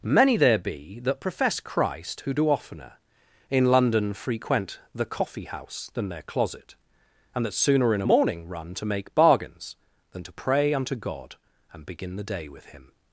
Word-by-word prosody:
Many 265 -2 +6
there 120 - +6
be 90 +3 -9
that 135 +2 -1
profess 185 +5 0
Christ 80 +5 -3
who 135 - -3
do 155 +2 +2
oftener, 145 -3 -3 0.6
in 130 -1 +4
London 115 -5 +4
frequent 110 -5 -3 0.2
the - - -1
coffee - - -5
house - - -9
than 100 - -4
their 85 -3 -9
closet; - - -4 0.6
and 120 -2 0
that 105 - -5
sooner 130 -3 +4
in 100 - -1
a - - -2
morning 85 0 +3
run 85 0 -10
to 105 - -6
make 100 -2 -4
bargains - - +4 0.4
than 90 - -10
to 90 +1 -14
pray 145 +3 +1
unto 135 -1 -1
God, 115 - -9 0.4
and 75 - -16
begin 90 +1 -9
the 105 - -6
day 95 -7 -6
with 70 -1 -17
him. 65 +1 -20
105 Hz, 180 wpm, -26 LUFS, 90-130 Hz, 0.6 s, Many